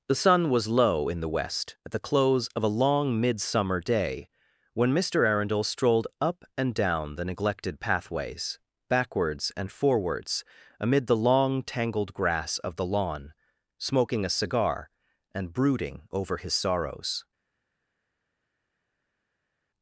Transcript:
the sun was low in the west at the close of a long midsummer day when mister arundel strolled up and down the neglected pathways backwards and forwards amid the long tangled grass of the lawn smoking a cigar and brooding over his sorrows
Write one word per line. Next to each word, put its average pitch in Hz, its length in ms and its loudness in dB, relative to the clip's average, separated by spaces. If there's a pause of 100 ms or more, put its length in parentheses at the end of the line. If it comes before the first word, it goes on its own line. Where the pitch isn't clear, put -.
the 139 80 4
sun 175 340 4
was 120 180 2
low 107 400 4
in 85 140 -2
the 80 80 -2
west - 560 -4
at - 60 -10
the 113 80 -4
close 131 500 2
of 110 140 -2
a 107 120 2
long 135 460 2
midsummer 104 580 0
day 85 480 -2 (460)
when 123 200 2
mister 165 320 2
arundel 104 380 2
strolled 113 440 2 (120)
up 165 240 -2 (140)
and 131 160 -2
down 82 420 0
the 85 100 -4
neglected 92 540 -4
pathways 82 800 -4 (300)
backwards 92 680 0
and 95 160 -6
forwards 101 720 0 (360)
amid 127 280 0
the 120 80 6
long 131 480 2
tangled 107 500 -4
grass 85 460 -2
of 87 160 -8
the 92 100 -2
lawn 85 480 -2 (440)
smoking 120 480 0
a 90 40 -2
cigar 98 600 -2 (440)
and 92 200 -6
brooding 90 580 0
over 95 260 -2
his 80 160 -6
sorrows - 720 -4 (2500)